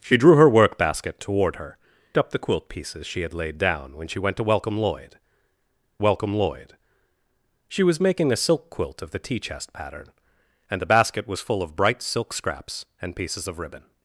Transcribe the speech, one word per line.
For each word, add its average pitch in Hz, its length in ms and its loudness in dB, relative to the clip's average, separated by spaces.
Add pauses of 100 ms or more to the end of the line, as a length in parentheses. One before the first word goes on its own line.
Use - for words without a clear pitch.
She - 160 2
drew 151 180 10
her 151 140 8
work 110 280 6
basket 80 420 -2
toward 98 360 0
her 78 220 -14 (380)
up 151 140 0
the 135 80 -4
quilt - 300 -4
pieces - 380 -12
she - 160 -8
had 82 120 -8
laid 80 240 -6
down 73 380 -2
when 80 120 -10
she - 100 -8
went 95 180 -2
to 117 80 -4
welcome 107 340 0
Lloyd 87 400 -4 (800)
welcome 101 360 0
Lloyd. 85 420 -4 (920)
She - 140 -2
was 170 180 2
making 180 320 2
a 110 40 2
silk - 340 0
quilt 71 320 -6
of 80 80 -14
the 98 80 -8
tea 117 220 -6
chest - 320 -12
pattern, 73 400 -14 (580)
and 95 100 -4
the 90 60 -4
basket 107 400 4
was 95 160 -6
full 101 200 -2
of 78 140 -8
bright 104 260 0
silk - 300 -6
scraps - 540 -8 (160)
and 92 140 -10
pieces 90 320 -8
of 85 100 -10
ribbon. 78 280 -14 (200)